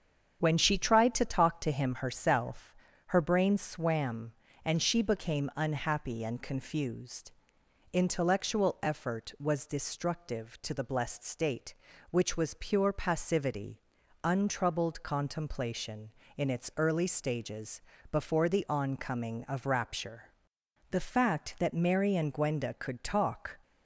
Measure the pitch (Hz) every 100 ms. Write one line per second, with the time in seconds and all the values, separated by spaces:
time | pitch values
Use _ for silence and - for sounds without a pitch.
0 | _ _ _ _ 165 165 - 196 - 220
1 | 240 - 233 - 170 - 160 135 135 123
2 | 127 - 170 131 120 120 - - - _
3 | - 180 156 180 190 202 - - 165 160
4 | 135 113 113 - _ - 160 165 - 233
5 | 208 202 - 147 139 - 156 143 - 151
6 | - 117 110 120 - 135 - 156 135 113
7 | 123 - - - _ _ _ _ - 180
8 | 180 - 170 190 - 214 190 - 151 151
9 | 131 113 - - 147 143 - 143 - -
10 | 175 170 - 113 113 - - 139 127 127
11 | 120 - - - 156 117 - - - -
12 | - 175 180 - 160 - - 202 196 196
13 | - 170 - 160 139 104 104 107 _ _
14 | _ _ 165 190 202 - 180 170 170 -
15 | - 143 143 - 151 - 120 117 - 107
16 | 107 - - - 139 123 - - 160 160
17 | 185 - 143 120 107 107 110 - - -
18 | - 151 - 160 170 196 - 147 135 135
19 | - 120 113 113 120 135 135 127 113 -
20 | - 113 - _ _ _ _ _ _ 180
21 | - 247 247 156 - - 175 165 175 190
22 | 202 185 151 143 151 151 127 - - 123
23 | - 208 151 104 - - _ _